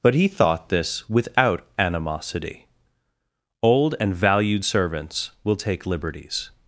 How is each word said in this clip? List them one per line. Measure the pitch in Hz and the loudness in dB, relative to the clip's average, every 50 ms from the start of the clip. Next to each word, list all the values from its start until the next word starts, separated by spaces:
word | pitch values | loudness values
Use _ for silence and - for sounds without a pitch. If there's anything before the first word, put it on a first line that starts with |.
| - | 4
But | 120 123 | 4 4
he | 156 190 | 4 2
thought | 196 - - 107 80 82 82 - - | 2 2 2 2 2 2 -2 -4 -2
this | 95 87 78 - - - - - | -2 -2 -2 -2 -8 -10 -8 0
without | 107 120 117 - - 127 131 117 90 82 - _ _ | 0 0 0 2 0 2 2 2 0 -2 -6 _ _
animosity. | - 98 87 85 82 80 78 78 76 - - - 87 - - - - _ _ _ _ _ _ _ _ _ _ _ _ _ _ _ _ _ _ _ _ | -2 -2 0 0 -2 -4 -4 -6 -6 -8 -8 -8 -8 -8 -8 -12 -16 _ _ _ _ _ _ _ _ _ _ _ _ _ _ _ _ _ _ _ _
Old | - 113 123 135 147 156 151 - | 4 4 4 4 2 0 0 -2
and | - 101 92 | -2 -2 0
valued | 87 104 98 98 104 107 104 104 101 | 2 2 2 4 4 2 0 -2 -2
servants | 95 - - 104 92 85 82 76 76 78 - - - - _ _ | -2 0 0 0 0 0 -2 -6 -8 -8 -8 -10 -10 -10 _ _
will | _ 104 104 | _ -2 -2
take | 95 - 110 92 87 - | -2 -2 -4 -4 -4 -2
liberties. | 95 90 82 80 80 69 71 - - - - - - _ _ _ | -4 -4 -2 -4 -6 -8 -8 -12 -8 -10 -10 -10 -10 _ _ _